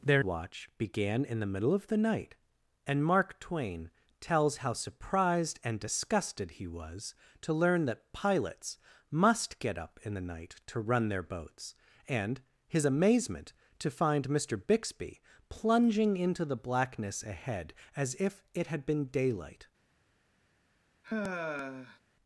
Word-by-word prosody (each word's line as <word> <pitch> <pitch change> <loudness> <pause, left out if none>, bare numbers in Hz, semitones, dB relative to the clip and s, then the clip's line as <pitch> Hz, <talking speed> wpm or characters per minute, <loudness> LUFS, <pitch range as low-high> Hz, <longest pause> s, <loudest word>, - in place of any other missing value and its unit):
Their 140 -1 +7
watch 90 -3 -6
began 110 +2 0
in 115 -5 -4
the 105 - -2
middle 100 - +2
of 200 0 -1
the 220 - +1
night, 220 -1 +1 0.5
and 140 +1 +2
Mark 190 +3 +4
Twain 90 - -5 0.3
tells 150 -3 +3
how 120 -4 -2
surprised 175 - +1
and 115 -4 -2
disgusted 105 - -1
he 95 +1 -10
was 85 +4 -10 0.3
to 160 - 0
learn 175 0 +4
that - - -4
pilots 200 -2 -1 0.3
must 225 +9 +4
get - - -2
up - - -11
in 105 -2 -6
the 95 - -5
night 85 -1 -11
to - - -5
run 115 0 +2
their 95 -3 -1
boats, 85 - -10 0.3
and 125 +7 -1 0.3
his 160 -3 +3
amazement 200 - +4 0.3
to - - -1
find 150 -5 +2
Mister 150 0 +1
Bixby 220 +1 0 0.3
plunging 220 -2 +5
into 180 -2 0
the 135 -4 -2
blackness 125 -4 -1
ahead 105 -7 -7 0.2
as 135 -2 0
if 195 0 -2
it 175 -2 -2
had 155 -4 -5
been 150 -3 0
daylight. 130 -7 -2
140 Hz, 140 wpm, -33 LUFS, 110-180 Hz, 0.5 s, Their